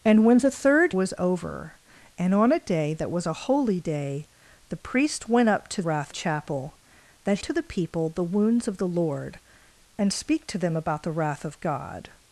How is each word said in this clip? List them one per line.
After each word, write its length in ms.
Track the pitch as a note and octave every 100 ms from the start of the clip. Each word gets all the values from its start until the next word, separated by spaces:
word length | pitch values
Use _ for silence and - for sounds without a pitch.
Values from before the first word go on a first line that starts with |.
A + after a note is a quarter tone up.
And 220 | A3 G#3+
when 140 | A3 B3
the 120 | C4+
third 440 | - C#4 D4 F4
was 220 | F#3 F#3+ -
over, 560 | F3+ F3+ - - D#3+ - _ - - -
and 160 | F3+
on 160 | G3+ A3+
a 80 | E4
day 340 | - E3 D3+
that 160 | D#3+ C3+
was 140 | F3
a 80 | E3+
holy 480 | D#3+ - C#4 B3 F#3
day, 460 | E3 D3 C#3+ C#3 D3+ _ - - _
the 80 | F3
Priest 500 | - B3 D4+ - -
went 220 | A#3 A3+
up 180 | G3 -
to 120 | -
wrath 320 | E3 D3+ C#3
chapel, 680 | - F3+ D3+ - C#3+ C3+ _ _ - _ _
that 140 | - G3+
to 160 | -
the 100 | D#4
people 460 | - - E3 E3+ D#3+
the 140 | E3
wounds 440 | F3 G3+ G#3+ A#3 A#3
of 100 | F#3
the 100 | F#3
Lord, 520 | E3+ E3 C#3 C3+ - _ _ _ _ _ -
and 160 | G3+
speak 340 | - - D#4 -
to 100 | F#3
them 180 | F3 D#3+
about 280 | E3 D3+
the 80 | F3
wrath 320 | D#3 D#3 C#3
of 160 | D#3 -
God. 500 | E3+ C#3+ F2+ F#2 - - _